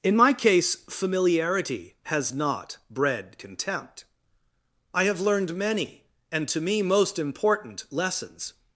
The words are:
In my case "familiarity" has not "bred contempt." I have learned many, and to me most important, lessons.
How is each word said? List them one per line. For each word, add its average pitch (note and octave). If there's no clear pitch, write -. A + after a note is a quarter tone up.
In F#3+
my A#3+
case F#3
"familiarity" F3
has C#3
not C3+
"bred A#2+
contempt." -
I F3+
have F#3+
learned G3
many, G3
and D#3
to -
me G#3
most F#3+
important, D#3
lessons. C3+